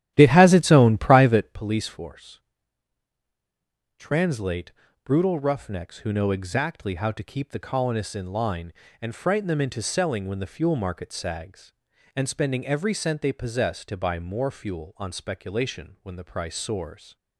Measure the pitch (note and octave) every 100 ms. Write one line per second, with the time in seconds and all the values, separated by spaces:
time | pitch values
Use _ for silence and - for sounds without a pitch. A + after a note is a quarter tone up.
0 | _ - C#3+ D#3 F#3 F3+ - D3+ A#2 G#2+
1 | - C3 C3 A2+ - - G#2 A2 - -
2 | D#2+ - - - _ _ _ _ _ _
3 | _ _ _ _ _ _ _ _ _ _
4 | - D3+ F3+ A#2+ F#2 F2 - _ _ _
5 | - C#3+ F#3+ E3 C#3+ C#3+ - F#2+ E2 -
6 | A2 G#2 G2+ F#2+ F#2 B2 D3+ - G#2 F2
7 | G#2+ G#2+ - C#3 C#3+ A2+ - C3 B2+ A2+
8 | G2 G#2 F2+ G2+ A#2 F2 E2 - - _
9 | A2+ - F3 G#3 F#3+ D3+ C3+ A#2 - -
10 | F3 A2 F#2+ G2 F#2+ - E3 D3 F#2+ E2+
11 | F2 - F2+ E2 E2+ - - _ _ _
12 | _ - C3+ - C#3+ B2+ B2+ D3 G#3 G3+
13 | E3 D#3 C#3+ - B2 A#2+ G2 - - F#2+
14 | F#2 E2+ F2 G#2 C#3 - G#2 E2+ D#2+ -
15 | G2 - - F#2 G2 G#2 B2+ - D2+ F#2
16 | G2 F2+ E2+ F#2+ E2+ - - G2+ D#2 -
17 | - _ _